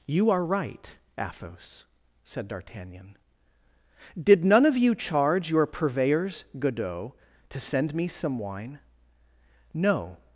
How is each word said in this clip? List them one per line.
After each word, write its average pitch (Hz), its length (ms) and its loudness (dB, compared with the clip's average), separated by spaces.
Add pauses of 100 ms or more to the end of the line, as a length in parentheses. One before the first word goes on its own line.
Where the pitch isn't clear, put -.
"You 185 240 2
are 180 160 2
right, 170 520 -6 (200)
Athos," - 680 -12 (380)
said 107 240 -10
D'Artagnan. 95 680 -14 (1040)
"Did 180 220 8
none 208 220 8
of 285 120 4
you 240 180 4
charge 156 540 0
your 156 160 4
purveyors, 147 800 -2 (120)
Godeau, 117 560 -4 (360)
to 143 100 -10
send 143 340 -2
me 165 140 -2
some 143 320 -6
wine?" 107 400 -10 (960)
"No! 151 440 -2 (180)